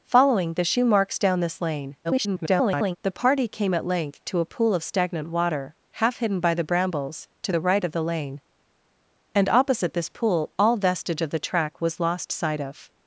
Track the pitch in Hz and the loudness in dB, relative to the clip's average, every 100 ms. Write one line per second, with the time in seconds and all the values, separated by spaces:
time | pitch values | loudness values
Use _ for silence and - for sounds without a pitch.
0 | _ 247 277 226 170 165 175 - 247 208 | _ 4 6 2 0 0 0 2 4 4
1 | 196 - 196 180 170 - 165 147 139 139 | 2 0 2 2 0 -2 -2 -2 -6 -8
2 | 170 262 202 185 160 180 226 143 196 175 | -2 -2 0 -4 0 2 2 0 -2 -2
3 | 190 - 247 277 247 - 202 175 180 180 | -6 0 0 2 -2 -2 0 0 0 -2
4 | 151 - - 175 165 - 226 185 - 196 | -4 -8 -4 -2 -2 0 0 0 -2 -2
5 | 180 165 160 170 175 151 135 _ _ - | -2 -2 -4 -2 0 -2 -6 _ _ -2
6 | 226 - 226 190 170 165 156 175 185 165 | -2 0 -2 0 0 0 0 0 0 -2
7 | 139 - - _ - 170 180 202 175 165 | -6 -10 -18 _ -2 0 2 0 0 -2
8 | 160 165 143 143 _ _ _ _ _ _ | -2 -2 -4 -8 _ _ _ _ _ _
9 | _ _ _ 202 190 233 277 247 170 175 | _ _ _ 0 4 2 2 0 0 -2
10 | 165 - 226 170 151 - 214 233 185 180 | -6 -2 0 0 -2 0 2 2 0 -2
11 | - 160 151 156 - 180 156 _ 165 - | -4 -4 -2 -4 -2 -2 -2 _ -2 0
12 | 170 175 - - 160 156 139 - - _ | -2 -2 -6 -4 -4 -4 -6 -10 -20 _